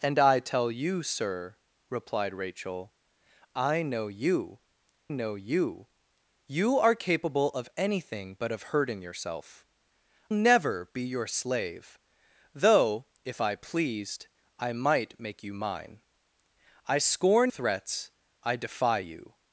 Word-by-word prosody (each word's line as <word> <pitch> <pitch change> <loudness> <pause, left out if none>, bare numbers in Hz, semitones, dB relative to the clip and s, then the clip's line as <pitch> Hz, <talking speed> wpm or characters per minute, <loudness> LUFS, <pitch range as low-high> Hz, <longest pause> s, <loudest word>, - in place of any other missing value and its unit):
'And 145 +1 0
I 135 -2 +8
tell 125 -2 0
you, 165 +9 -2
Sir,' 90 -9 -3 0.3
replied 100 -2 -3
Rachel, 95 0 -8 0.6
'I 150 +6 +1
know 115 -8 -3
you 100 0 -1 0.5
know 115 -7 -4
you; 100 0 -2 0.6
you 210 - +2
are 230 +1 +7
capable 160 -7 +1
of 125 -3 -7
anything 150 - -3
but 115 +4 -4
of 110 +5 -8
hurting 125 -10 0
yourself. 85 0 -9 0.6
Never 215 - +4
be 125 - -4
your 125 -2 -3
slave; 125 -8 -3 0.6
though, 110 +5 +5 0.2
if 130 -2 -7
I 105 -1 +1
pleased, 115 - -4 0.3
I 120 -1 -2
might 120 -2 +1
make 105 -3 -10
you 100 -1 -9
mine. 100 0 -7 0.8
I 145 - +2
scorn 220 +11 +5
threats 255 - -2 0.3
I - - 0
defy - - 0
you.' - - -12
125 Hz, 125 wpm, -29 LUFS, 105-155 Hz, 0.8 s, I